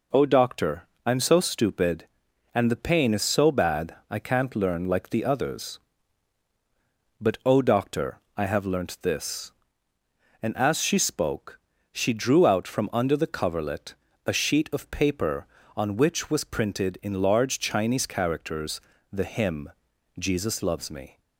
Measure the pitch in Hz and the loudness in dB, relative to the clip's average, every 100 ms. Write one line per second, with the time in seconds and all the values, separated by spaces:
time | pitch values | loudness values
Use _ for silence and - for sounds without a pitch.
0 | _ 135 143 135 123 - 85 73 _ _ | _ 2 6 6 4 0 -2 -4 _ _
1 | 117 127 - 170 - - 104 - 87 80 | -2 0 4 4 2 0 0 2 0 0
2 | - _ _ _ _ 120 120 117 - 170 | -10 _ _ _ _ 0 0 0 0 2
3 | 127 104 - - 151 127 85 78 82 - | 2 0 0 4 4 4 0 0 -6 -12
4 | _ 104 - 127 131 113 95 85 90 92 | _ -8 -2 -2 0 0 0 0 -2 -2
5 | - 117 120 139 71 58 - - _ _ | -2 -4 -2 -2 -4 -6 -12 -16 _ _
6 | _ _ _ _ _ _ _ _ _ _ | _ _ _ _ _ _ _ _ _ _
7 | _ _ 110 - 131 135 123 104 - - | _ _ -2 0 4 4 6 2 2 -4
8 | 67 - _ - 98 104 98 92 90 - | -6 -8 _ -4 0 0 0 -4 -4 -4
9 | 92 73 - - - _ _ _ _ _ | -2 -2 -6 -10 -14 _ _ _ _ _
10 | _ _ _ _ 113 - 135 160 - 202 | _ _ _ _ -6 2 2 2 0 0
11 | - - 78 69 - - _ _ _ - | 0 0 -2 -2 -10 -20 _ _ _ -4
12 | - 110 117 156 156 95 - - 107 117 | -2 -2 4 6 6 4 0 -4 -2 -2
13 | 131 143 160 - 95 82 76 76 - - | 0 0 -2 -2 -2 -2 -6 -8 -12 -20
14 | _ _ - 101 - 151 156 139 - - | _ _ -4 -2 2 0 0 -6 -8 0
15 | 147 139 82 71 - _ _ - 104 101 | 0 0 -4 -4 -10 _ _ -6 -4 2
16 | 156 - - 151 - - 107 - 95 90 | 0 0 -4 -4 -4 -2 -2 0 -4 -4
17 | 101 95 95 110 131 - - 107 110 131 | -6 0 2 2 2 -4 -2 -2 0 -2
18 | - - 87 78 - 78 78 - _ _ | -4 -2 -2 -4 -6 -8 -6 -10 _ _
19 | _ 98 87 - 101 76 73 _ _ _ | _ -6 -4 -2 -2 -4 -12 _ _ _
20 | _ - 92 90 107 - 95 80 - 76 | _ -8 -4 -2 -4 -4 -4 -4 -8 -14
21 | 65 _ _ | -16 _ _